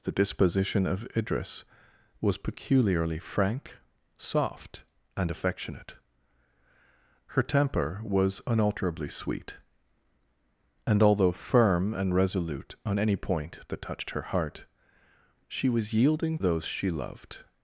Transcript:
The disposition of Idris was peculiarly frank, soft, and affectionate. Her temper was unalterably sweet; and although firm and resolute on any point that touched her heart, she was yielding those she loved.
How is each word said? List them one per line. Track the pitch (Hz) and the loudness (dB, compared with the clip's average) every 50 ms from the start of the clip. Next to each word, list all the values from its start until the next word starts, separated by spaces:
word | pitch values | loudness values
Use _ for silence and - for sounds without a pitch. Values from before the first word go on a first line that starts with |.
| _ | _
The | 98 | -2
disposition | 82 - 101 - - - 98 90 92 98 95 - - 101 95 | 0 2 2 2 4 4 2 4 4 2 0 2 2 0 2
of | 80 87 95 113 - - | 2 0 -4 -6 -4 -4
Idris | 117 110 - 78 62 - - - - - _ - _ - _ _ _ _ _ _ _ | -4 -2 -2 -4 -4 -2 -6 -8 -10 -12 _ -20 _ -20 _ _ _ _ _ _ _
was | - 104 95 | 0 0 0
peculiarly | - - - - - - - 139 131 117 101 90 82 82 82 80 80 | 0 -4 -6 -6 -6 0 2 4 4 6 4 4 2 2 0 -2 -4
frank, | - - - - 98 98 113 139 _ - - - _ _ _ _ _ _ _ | -8 -4 0 0 2 2 0 -4 _ -12 -20 -20 _ _ _ _ _ _ _
soft, | _ - - - 151 139 - - - - - - - - _ _ _ _ _ _ | _ -8 -2 0 0 0 -2 -4 -10 -16 -16 -16 -18 -18 _ _ _ _ _ _
and | - 92 80 | -2 -2 -2
affectionate. | 82 - - 92 - - - - 71 - - - - - _ _ _ _ _ _ _ _ _ _ _ _ _ _ _ _ _ _ _ _ _ _ _ _ _ | -2 -2 -2 -4 -4 -4 -10 -10 -10 -12 -14 -18 -20 -20 _ _ _ _ _ _ _ _ _ _ _ _ _ _ _ _ _ _ _ _ _ _ _ _ _
Her | _ - 135 120 | _ -2 -2 0
temper | - - 139 143 135 - 90 71 78 87 101 110 | 2 2 2 2 2 2 0 0 0 -4 -6 -4
was | 110 98 95 95 98 95 - - | 0 2 4 4 4 2 0 -2
unalterably | - 117 110 107 104 101 - 98 90 82 82 76 71 | 0 2 2 2 2 0 0 -2 -2 -2 -2 -6 -4
sweet; | - - - - 58 50 - - - - _ _ _ _ _ _ _ _ _ _ _ _ _ _ _ _ _ _ _ _ _ _ _ _ _ | -4 -4 -2 -2 -4 -4 -6 -12 -16 -16 _ _ _ _ _ _ _ _ _ _ _ _ _ _ _ _ _ _ _ _ _ _ _ _ _
and | - 107 104 | 2 4 6
although | 107 104 104 101 98 90 | 6 6 6 6 4 2
firm | 87 - - - - 123 117 101 90 87 92 104 110 | 2 -2 -4 2 4 4 4 6 4 2 0 -2 -2
and | - 98 95 90 | -2 -2 0 2
resolute | 92 95 95 - 95 85 82 76 67 - _ - _ _ | 2 2 2 2 -2 -2 -2 -6 -8 -8 _ -18 _ _
on | 104 98 101 | -2 0 0
any | 107 107 101 | 2 0 0
point | 92 - - 92 80 76 82 - - - | 0 0 -2 -2 -2 -2 -6 -12 -18 -10
that | - 82 - | -10 -10 -8
touched | - - - - - - | -8 -10 -8 -8 -8 -6
her | - 76 | -6 -8
heart, | - - - 92 80 76 - - - _ _ _ _ _ _ _ _ _ _ _ _ _ _ _ _ | -6 -2 -2 -2 -2 -2 -6 -12 -20 _ _ _ _ _ _ _ _ _ _ _ _ _ _ _ _
she | _ - - - 131 | _ -6 -2 0 0
was | 120 117 107 107 110 | 2 0 -2 0 2
yielding | 110 123 147 156 156 165 160 160 | 4 4 4 2 2 0 -2 -2
those | 156 185 90 82 80 - | 0 2 2 2 0 -2
she | - - - - 95 | -4 -6 -2 -2 -2
loved. | 82 73 60 50 50 - - _ - - - _ _ _ | -2 -2 -4 -6 -10 -14 -16 _ -18 -18 -18 _ _ _